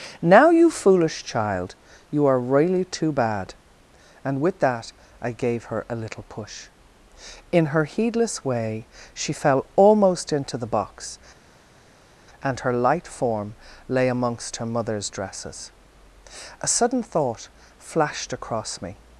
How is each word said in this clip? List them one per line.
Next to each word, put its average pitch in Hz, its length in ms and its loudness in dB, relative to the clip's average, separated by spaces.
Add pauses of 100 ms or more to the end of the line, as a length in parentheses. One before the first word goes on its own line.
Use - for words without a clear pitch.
(240)
"Now, 208 260 10
you 339 220 6
foolish 180 520 2
child, 101 520 -4 (340)
you 147 160 2
are 131 140 4
really 151 440 2
too 160 280 -2
bad." 113 420 -2 (720)
And 139 180 -4
with 180 180 -2
that 123 340 -2 (280)
I 127 100 -6
gave 117 340 -4
her 110 220 -6
a 113 140 -8
little 110 220 -12
push. - 460 -16 (800)
In 165 160 4
her 156 160 0
heedless 220 600 -2
way, 113 440 -4 (260)
she - 180 -8
fell 135 440 0
almost 196 580 4
into 139 240 -4
the 113 160 -6
box, - 460 -6 (1200)
and 131 180 -4
her 127 120 -2
light 123 340 2
form 110 500 -4 (320)
lay 127 200 2
amongst 123 480 -4
her 117 100 -8
mother's 113 440 -4
dresses. - 600 -12 (920)
A - 60 -4
sudden 240 340 0
thought 135 480 -4 (260)
flashed - 560 -4
across - 480 -8
me. 95 220 -14 (180)